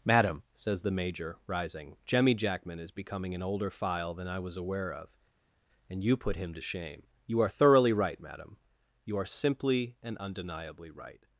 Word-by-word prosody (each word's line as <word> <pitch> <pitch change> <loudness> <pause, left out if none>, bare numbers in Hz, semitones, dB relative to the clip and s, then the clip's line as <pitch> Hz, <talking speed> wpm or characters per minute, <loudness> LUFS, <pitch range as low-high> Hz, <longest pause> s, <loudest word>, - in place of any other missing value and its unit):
"Madam" 105 -10 +5
says 100 -4 -3
the 100 - 0
Major 90 -3 -3
rising - - -5
"Jemmy 125 0 +6
Jackman 95 -6 -3
is 85 - -10
becoming 95 -2 -7
an 90 - -6
older 100 +1 -2
file 85 -2 -3
than 90 0 -8
I 90 +1 -4
was 90 -1 -7
aware 95 +1 -3
of, - - -11 0.8
and 95 +1 -6
you 125 +4 +5
put 100 -4 -3
him 90 -3 -7
to 80 - -11
shame. 85 -6 -7 0.2
You 115 0 0
are 110 -3 +5
thoroughly 130 +2 +8
right 105 -5 +1
Madam. - - -14 0.5
You 105 -2 -3
are 95 - -2
simply 130 -1 0
and 115 -2 -7
undeniably 85 -4 -9
right. 75 - -16
95 Hz, 180 wpm, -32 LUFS, 90-110 Hz, 0.8 s, thoroughly